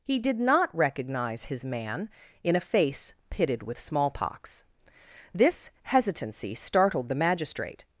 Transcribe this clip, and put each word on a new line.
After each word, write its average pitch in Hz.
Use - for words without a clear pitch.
He 269
did 233
not 277
recognize 131
his 127
man 123
in 170
a 175
face -
pitted 135
with 110
smallpox. -
This 269
hesitancy 127
startled 180
the 127
magistrate. 156